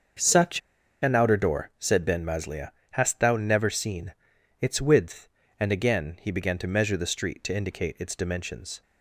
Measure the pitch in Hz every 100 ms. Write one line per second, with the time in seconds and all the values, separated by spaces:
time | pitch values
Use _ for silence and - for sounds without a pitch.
0 | _ - - 175 175 - _ _ _ _
1 | 135 123 117 104 95 73 - _ - 98
2 | 82 85 82 80 78 76 69 _ _ -
3 | 127 - 120 117 107 107 107 - 113 90
4 | 87 - _ _ _ _ 123 - 139 147
5 | 82 - _ _ _ _ 101 98 120 104
6 | 76 87 104 92 92 87 90 101 104 95
7 | 85 - 92 - - 95 92 - 85 -
8 | 90 - 90 90 - 58 - - _ _